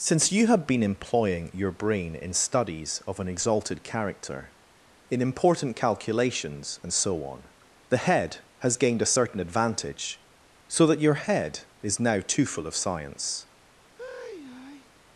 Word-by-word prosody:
"Since 165 -2 +5
you 225 +4 +5
have 225 -9 +5
been 125 -3 +2
employing 100 -4 0
your 95 0 -2
brain 95 -3 -2
in 90 +3 -10
studies 85 - 0
of 95 +1 -8
an 95 - -5
exalted 105 +4 -1
character, 65 0 -7 0.6
in 125 - 0
important 140 0 +2
calculations, 110 - -1
and - - -11
so 75 - +2
on, 65 -2 -13 0.4
the - - +2
head - - +1 0.2
has 125 -1 +1
gained 115 -2 +3
a 110 - +5
certain 120 -7 +2
advantage, 100 -4 -3 0.4
so 165 - +6
that 155 -1 +3
your 150 -1 +5
head 205 +7 -2 0.2
is - - 0
now - - +2
too - - +3
full - - -6
of - - -4
science." - - -3
110 Hz, 140 wpm, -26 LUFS, 90-130 Hz, 0.6 s, so